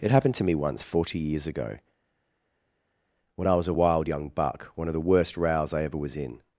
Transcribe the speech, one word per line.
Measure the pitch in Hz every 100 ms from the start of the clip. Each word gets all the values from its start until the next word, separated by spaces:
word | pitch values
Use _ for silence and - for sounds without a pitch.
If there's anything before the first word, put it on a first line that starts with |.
It | 104
happened | 131 139
to | 123
me | 92
once | 78 73 58
forty | - 85 82 87
years | 76 76
ago, | 76 73 55 50 _ _ _ _ _ _ _ _ _ _ _ _ _ _ _ -
when | 92
I |
was | 90 87
a |
wild | 82 85 82
young | 80 73 73
buck | 78 71 - -
one | - 82
of |
the | 80
worst | 85 92 85 -
rows | 85 80 76
I | 78
ever | 78
was | 78 71 73
in.' | 65 60 _